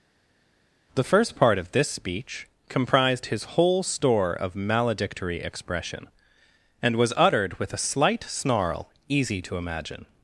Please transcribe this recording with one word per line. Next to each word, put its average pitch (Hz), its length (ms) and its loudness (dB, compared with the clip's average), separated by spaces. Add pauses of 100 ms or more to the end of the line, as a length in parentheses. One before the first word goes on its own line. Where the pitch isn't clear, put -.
(960)
The 131 80 2
first - 320 4
part 113 200 6
of 90 140 -6
this 139 180 2
speech - 600 -8 (200)
comprised 131 580 2
his - 280 -4
whole 180 300 4
store 104 480 2
of 92 220 -4
maledictory 101 920 -2
expression, - 640 -8 (760)
and 117 140 0
was 117 200 0
uttered 139 440 2
with 101 120 -4
a - 60 -8
slight 175 460 -2
snarl 95 640 -2 (180)
easy 123 340 -2
to - 140 -8
imagine. 82 500 -8 (180)